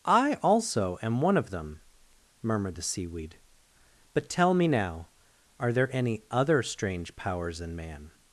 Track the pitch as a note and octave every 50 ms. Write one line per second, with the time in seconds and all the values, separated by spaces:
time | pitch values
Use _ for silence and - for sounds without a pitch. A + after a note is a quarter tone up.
0 | _ - F#3+ A3+ C4+ D4 C#4+ - - E3+ G#3 A#3 A3 - - A2+ G2 F2+ F2+ -
1 | - A2+ A#2 B2 D3 F#3 G3+ E3 A2 - G2 E2+ D#2 D2+ D2+ D#2 - - _ _
2 | _ _ _ _ _ _ _ _ - A2+ A2 G#2 G2 F#2+ E2+ F#2 F2+ - - G2+
3 | F2+ E2+ E2+ E2+ D#2 D#2+ - - - _ _ _ _ _ _ _ _ _ _ _
4 | _ _ _ E3 - - - F3+ F3 F3+ F#3 F3+ F3 E3 C#3+ A2 G2 F2 E2 E2
5 | E2+ - _ _ _ _ _ _ _ _ _ _ C3 A#2+ A#2 B2 C3 B2+ B2+ C3
6 | B2 A#2+ A2 G#2+ - _ - B2 C#3 D3 D#3+ C3+ A2 - - - A2+ G2 F#2 F2
7 | E2+ - - - - G2 F#2 F2+ E2+ E2+ E2 E2 E2+ E2 E2 E2+ D#2+ D#2+ D#2 D2
8 | D2+ D#2+ _ _ _ _